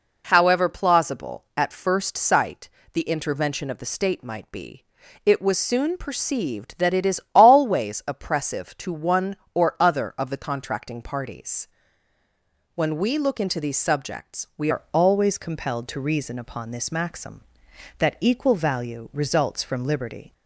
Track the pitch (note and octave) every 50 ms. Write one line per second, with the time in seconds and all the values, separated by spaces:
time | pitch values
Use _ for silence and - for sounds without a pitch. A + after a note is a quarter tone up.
0 | _ _ _ _ _ - F#3 F3 F3 F3+ F3+ F3 F3+ E3+ - - - F3+ F3 E3+
1 | D#3 - C#3 C#3+ - - B1 - _ _ _ - C#3+ - - - - F#3 F3+ G3
2 | F#3+ - _ - - - F#3+ D3+ A#2+ E2+ D2+ _ - - _ _ _ _ _ E3
3 | D#3+ - D#3+ D#3+ - D3+ C#3+ C#3 D#3 D3 C#3 - D3+ C3+ B2 A#2 B2+ - - -
4 | G3 F#3+ F3+ - - B2 A2 G#2+ - _ - G2 D2+ A#1 - - _ _ _ _
5 | - - - _ _ G#3 G#3 - F#3+ G3 F#3+ - - - B3 B3 C#4 D#4+ F4+ F4+
6 | - D4+ C4 - - - C#4+ B3 F#3 C#3 A2+ G#2 - - - - F3+ F3 F3+ F#3
7 | F3 G3 F3+ - _ _ _ F3+ G#3+ A#3+ C4 C#4+ C#4+ A3+ F#3 C3+ A2 G#2 G#2 -
8 | _ - C#3 _ - - D#3+ C#3+ - - - G2 F2+ - - - - F#3 E3+ D3+
9 | D3+ E3+ F3+ F#3 F#3 G3 G3 _ _ _ _ F3 F3 D#3+ - _ E3+ F3+ D3+ C#3+
10 | A2+ G2+ - - C3+ C3 C#3 - - - C#3+ C3+ - - A2 G#2+ - - A#2 A#2+
11 | A#2 - - C#3 C3+ A#2+ F2+ C2+ - - - - - _ _ _ _ _ _ _
12 | _ _ _ _ _ _ _ _ _ _ _ _ _ _ _ - D#3+ D#3 D#3 D3+
13 | F#3 A3+ C#4 D4+ C#4+ C#4 C4 - G3+ F#3 - E3+ D3 D3 C3+ - - - D#3 C#3+
14 | - - - A#1 - _ - - - _ _ - D3+ D3+ - - _ _ - D#3+
15 | F3 F#3+ G3+ G3+ G3+ G3+ F#3+ - - E3+ D#3+ - - C#3 A#2+ A#2+ A#2+ - - C#3+
16 | C3 D3 D#3 D3+ C3 - B2 B2 A#2+ - - B2 A2+ A2+ A#2+ A#2+ - - E3 D#3+
17 | E3+ E3 - - - - G#2+ - _ _ _ _ _ _ - - - - - _
18 | D#3+ D3+ - - - A#3 B3 B3 - C#4 A#3 E3+ D#3+ D3+ C3+ B2 A#2+ A#2+ A#2 A#2
19 | A#2 - - C#3+ D3 C#3 - D#3+ C#3+ A#2 - - - - C3+ B2 B2 C3+ D3+ C3+
20 | B2+ A2+ A#2 G#2 - - _ _ _